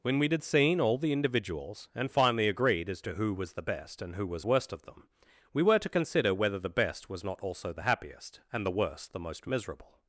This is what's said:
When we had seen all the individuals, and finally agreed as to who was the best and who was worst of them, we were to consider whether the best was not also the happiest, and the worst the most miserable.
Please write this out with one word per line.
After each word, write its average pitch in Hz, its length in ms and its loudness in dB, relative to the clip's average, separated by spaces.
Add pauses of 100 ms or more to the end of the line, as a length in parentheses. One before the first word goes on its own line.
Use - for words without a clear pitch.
When 127 160 0
we 147 120 2
had 156 140 0
seen 156 380 4
all 117 160 4
the 151 160 0
individuals, 107 800 -2
and 127 180 -4
finally 117 360 6
agreed 101 420 2
as 92 120 -6
to 92 140 -8
who 104 180 0
was 92 200 -6
the 90 100 -8
best 80 380 -8
and 87 140 -8
who 101 100 -4
was 87 220 -6
worst 127 280 0
of 82 100 -12
them, - 260 -20 (460)
we 143 80 2
were 214 160 6
to 202 100 -2
consider 151 460 2
whether 98 240 0
the 92 100 -4
best 90 400 -2
was 92 160 -10
not 95 160 -6
also 92 320 -6
the 82 120 -10
happiest, - 580 -4 (120)
and 107 140 -2
the 90 60 0
worst 90 400 -2
the 92 80 -8
most 82 260 -10
miserable. 110 600 -6